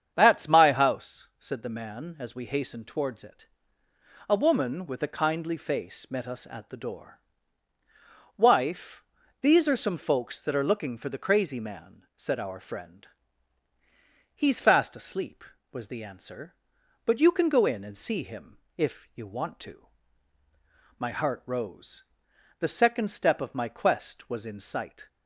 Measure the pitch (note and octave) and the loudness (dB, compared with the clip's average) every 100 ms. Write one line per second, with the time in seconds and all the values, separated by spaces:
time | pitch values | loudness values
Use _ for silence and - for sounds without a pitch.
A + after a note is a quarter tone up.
0 | _ - A3 - - D#3+ D#3 C3 C#3 G#2 | _ 4 6 6 4 8 8 6 2 2
1 | - - - _ - B2+ A#2 A2+ A2 G#2+ | -8 -10 -14 _ -8 -6 -6 -8 -10 -10
2 | E3+ D#3 B2 B2+ A#2 C#3+ C3+ A#2 A2 - | -12 -10 -10 -10 -4 -4 -4 -8 -8 -6
3 | C#3 A2 - _ - _ _ _ _ _ | -4 -6 -14 _ -20 _ _ _ _ _
4 | _ - - G#3 D4+ C4 B2+ D3+ E3+ B2+ | _ -20 0 4 4 4 0 -4 -6 -4
5 | C#3+ - D#3 D#3+ D#3+ E3 - C3+ F2+ - | -4 0 0 0 -4 -6 -2 -4 -2 -8
6 | - C3 B2 B2 - A#2+ - A#2 A#2+ F2 | -6 -8 -4 -4 -4 -8 -12 -10 -10 -10
7 | - _ _ _ _ _ _ _ _ _ | -16 _ _ _ _ _ _ _ _ _
8 | _ - _ - A#3 D#3 C3+ F3+ - - | _ -20 _ 4 6 6 2 -6 -14 -16
9 | _ _ _ _ C#4 E4 D4+ B3+ G#3 E3+ | _ _ _ _ 4 4 4 0 0 -2
10 | - C3+ A#2+ - - C#3 C#3 G#3 C#3+ A#2 | 0 0 0 -6 -2 -2 0 0 -2 -6
11 | C#3 C3 - G#3 E3+ B2+ A2 F#2+ F#2+ F2 | -8 -8 0 2 2 -4 -8 -12 -16 -20
12 | _ - - B2 G2 F#2 - G#2+ F2 F#2 | _ -8 -4 -2 -4 -10 -8 -10 -10 -20
13 | - _ _ _ _ _ _ _ _ _ | -20 _ _ _ _ _ _ _ _ _
14 | _ _ _ _ C#4+ - A3+ D#3+ - - | _ _ _ _ 0 4 4 4 2 -4
15 | - F#3+ C3+ _ - _ _ C3 G#2+ A#2+ | -4 -4 -6 _ -20 _ _ -12 -10 -10
16 | G#2+ F#2+ - G2 E3 _ _ _ _ _ | -12 -10 -10 -10 -16 _ _ _ _ _
17 | - A#3 E4 F4 E4+ C4+ F#3 G#2+ G2+ G#2 | -2 4 4 4 2 4 2 0 -4 0
18 | - G#3 G#2 A2 D#2+ - _ - D3+ - | 2 0 -6 -12 -14 -20 _ -2 -2 -2
19 | - - G#2 G#2+ D#3+ - - - _ _ | -18 -14 -10 -6 -8 -8 -14 -14 _ _
20 | _ _ _ _ _ _ _ _ _ _ | _ _ _ _ _ _ _ _ _ _
21 | A#2+ A2 D3 A#2+ - B2+ G#2 E2 - - | -6 -2 -2 -4 -4 -4 -4 -8 -10 -10
22 | _ _ _ _ _ _ D#3 - A#3 A#3 | _ _ _ _ _ _ 2 6 4 2
23 | G#3 - F3 D3 C3+ C3 A#2 - F#3+ C#3+ | -2 2 2 2 -4 -4 -6 2 2 2
24 | - - - A#2 A2 G#2 - C3+ G2+ - | -4 -10 -8 -8 -6 -4 0 0 -4 -14
25 | - _ | -20 _